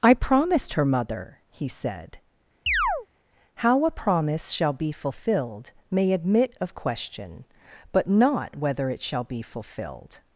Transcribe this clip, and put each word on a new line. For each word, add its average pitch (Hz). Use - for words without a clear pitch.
"I 247
promised 302
her 147
mother," 120
he -
said. 95
"How 262
a 320
promise 160
shall 151
be 156
fulfilled, 131
may 190
admit 202
of 180
question; 113
but -
not 214
whether 139
it 131
shall 123
be 120
fulfilled." -